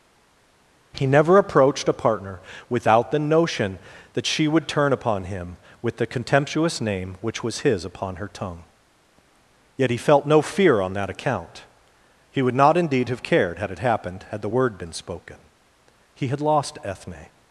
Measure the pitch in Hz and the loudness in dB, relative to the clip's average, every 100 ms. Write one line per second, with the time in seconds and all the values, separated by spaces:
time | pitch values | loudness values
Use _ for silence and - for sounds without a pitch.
0 | _ _ _ _ _ _ _ _ _ - | _ _ _ _ _ _ _ _ _ -4
1 | 135 143 160 196 190 156 135 - - - | 4 4 8 6 6 4 4 4 -2 0
2 | 123 104 98 92 - - - 120 113 113 | 0 0 -6 -14 -16 -20 -4 -2 4 4
3 | 120 147 151 160 165 - 104 92 - - | 4 -2 2 2 2 -2 -4 -6 -16 -20
4 | - - - - 156 160 - 156 143 123 | -10 -6 -4 -2 2 0 0 -2 0 0
5 | 123 101 92 98 87 87 - - 117 - | 0 -2 -4 -10 -10 -14 -20 -6 -6 -4
6 | 120 123 113 139 143 151 165 - 110 95 | -4 -4 2 2 2 -2 -2 -2 -4 -4
7 | 92 92 113 - 117 - 147 104 95 - | -6 -6 -8 -6 -8 -2 0 0 -4 -10
8 | 98 90 104 - 98 85 - _ _ _ | -10 -8 -12 -10 -10 -10 -18 _ _ _
9 | _ _ _ _ _ _ _ - 131 120 | _ _ _ _ _ _ _ -2 -2 0
10 | - 143 143 151 143 - 190 113 92 95 | 4 4 6 2 2 2 4 4 0 -4
11 | 98 - 147 107 85 - - _ _ _ | -6 -4 -4 -4 -6 -18 -20 _ _ _
12 | _ _ _ - 127 123 143 170 170 131 | _ _ _ -2 0 4 4 4 0 0
13 | 117 123 - 165 92 85 101 90 123 107 | -2 -6 0 0 0 -4 -8 -4 -2 -2
14 | 90 90 - 107 104 123 127 95 87 - | -4 -12 -12 -8 -2 0 0 -4 -12 -12
15 | - 85 - - _ _ _ _ _ _ | -12 -14 -14 -20 _ _ _ _ _ _
16 | _ _ 135 139 151 151 135 - 101 92 | _ _ -6 -2 0 0 -2 -10 -12 -10
17 | - 80 80 _ _ | -14 -16 -20 _ _